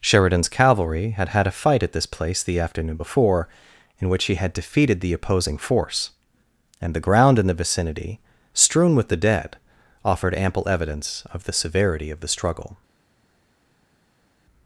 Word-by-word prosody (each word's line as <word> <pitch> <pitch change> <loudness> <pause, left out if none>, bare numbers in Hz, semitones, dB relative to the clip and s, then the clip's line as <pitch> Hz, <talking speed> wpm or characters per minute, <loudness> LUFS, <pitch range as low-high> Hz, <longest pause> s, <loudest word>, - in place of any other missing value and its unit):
Sheridan's 90 -5 +4
cavalry 105 -6 +2
had 95 -6 -4
had 100 -2 +2
a 95 - 0
fight - - +1
at - - -3
this - - -2
place 90 +4 -4
the 90 -1 -3
afternoon 80 -1 -5
before, 80 - +1 0.5
in 95 - -2
which 95 0 0
he 100 - 0
had 95 -2 -4
defeated 90 +3 +1
the 90 -1 -3
opposing 85 -3 -2
force, - - -1 0.7
and 85 -2 -6
the 80 - -3
ground 120 - +6
in 95 -3 +2
the 90 - +1
vicinity, 85 -2 -4 0.3
strewn 165 0 +6
with 115 - +1
the - - 0
dead, 110 0 0 0.5
offered 90 -1 0
ample 95 +1 -2
evidence 75 -5 -4
of - - -12
the - - -7
severity 85 -3 0
of 75 +1 -12
the - - -11
struggle. - - -4
90 Hz, 160 wpm, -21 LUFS, 80-100 Hz, 0.7 s, ground